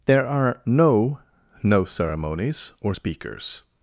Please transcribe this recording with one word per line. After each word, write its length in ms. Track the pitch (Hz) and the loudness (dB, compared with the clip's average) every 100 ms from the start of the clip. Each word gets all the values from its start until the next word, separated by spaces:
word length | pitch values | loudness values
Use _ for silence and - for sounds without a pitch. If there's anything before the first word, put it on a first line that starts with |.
There 200 | - 135 | 4 2
are 380 | 127 143 131 - | 2 0 0 -2
no 540 | - 131 165 113 120 143 _ _ _ _ | 0 4 4 4 2 -4 _ _ _ _
no 240 | 104 101 | 2 2
ceremonies 880 | 92 - 82 78 78 80 117 156 - _ | 2 -4 -4 -2 -4 -4 -6 -6 -12 _
or 140 | 104 | -6
speakers. 720 | 95 - 78 - 52 - - _ _ | -4 -6 -8 -12 -12 -12 -14 _ _